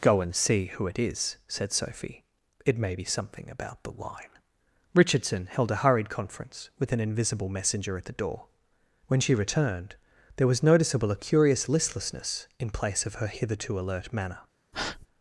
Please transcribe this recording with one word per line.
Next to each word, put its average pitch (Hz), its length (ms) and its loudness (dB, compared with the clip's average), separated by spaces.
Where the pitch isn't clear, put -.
"Go 107 180 6
and 87 160 -2
see 101 300 2
who 92 220 -6
it 90 100 -6
is," - 400 -4
said - 240 -6
Sophie; - 520 -6
"it 127 100 4
may 101 200 -2
be 92 80 -8
something - 480 -6
about - 320 -12
the - 80 -10
wine." - 400 -12
Richardson 131 500 4
held 113 240 0
a 107 160 -2
hurried 120 240 4
conference - 720 -10
with 135 120 -2
an 120 80 2
invisible 107 500 -2
messenger 95 500 -2
at 87 80 -10
the - 80 -10
door; - 340 -6
when 131 120 4
she - 160 4
returned 104 600 0
there 135 120 4
was 123 140 4
noticeable 151 480 6
a 101 60 2
curious 151 520 4
listlessness - 760 -2
in 110 100 -4
place - 380 -2
of 104 80 -8
her 110 100 -2
hitherto 107 540 -2
alert 92 340 -4
manner. 95 280 -4